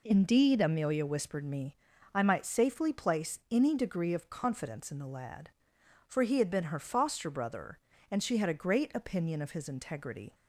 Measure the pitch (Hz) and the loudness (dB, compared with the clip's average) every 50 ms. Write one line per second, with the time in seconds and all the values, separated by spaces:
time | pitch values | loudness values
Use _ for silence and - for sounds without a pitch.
0 | _ 226 214 196 190 - 233 262 277 277 269 220 190 156 160 160 156 147 151 151 | _ 4 4 4 6 6 6 6 8 6 6 6 4 4 4 2 0 0 0 0
1 | 151 143 147 147 - - - 147 143 143 139 139 131 143 - _ _ _ _ _ | 0 0 -2 -4 -4 -4 -6 -8 -6 -4 -6 -6 -6 -8 -10 _ _ _ _ _
2 | - _ - 196 202 196 190 - - - - - 233 269 - - 320 311 - - | -20 _ 0 2 4 4 4 2 -2 -4 2 2 2 2 2 0 -2 -2 -2 0
3 | - 190 160 156 165 - - - _ _ 233 233 262 294 320 254 254 190 - 175 | 0 0 0 0 -2 -6 -10 -12 _ _ 2 4 4 4 4 2 -2 -2 -2 -2
4 | 170 170 170 165 - _ - - - 247 226 - 156 123 110 104 - - 147 139 | 0 0 -2 -2 -4 _ -10 -4 -2 -2 -2 -2 -6 -8 -8 -12 -10 -10 -10 -10
5 | 143 131 135 131 127 - - - 151 - _ _ _ _ _ _ _ _ _ _ | -8 -10 -10 -10 -10 -10 -12 -14 -16 -20 _ _ _ _ _ _ _ _ _ _
6 | _ _ - 254 254 214 269 269 226 175 190 190 175 151 156 143 - - - 240 | _ _ 0 2 2 4 4 2 2 2 2 -2 -2 -2 -6 -6 -6 -2 0 0
7 | 285 302 - - - 160 139 139 120 113 110 98 71 - 156 _ _ _ _ _ | 0 0 -2 -6 -8 -8 -6 -4 -6 -6 -6 -10 -12 -12 -16 _ _ _ _ _
8 | _ _ 196 208 - - 240 214 208 175 160 151 - 180 196 262 302 - - 233 | _ _ -4 -4 -2 0 0 0 0 0 -2 -2 0 0 0 0 0 -2 -6 -8
9 | - - - 180 165 165 160 151 147 139 - 165 143 - 135 127 - - 165 143 | -8 -4 -4 -2 -2 -2 -2 -4 -6 -6 -8 -10 -8 -8 -10 -10 -10 -10 -10 -10
10 | - 135 110 - 101 - _ _ _ | -8 -10 -10 -10 -14 -16 _ _ _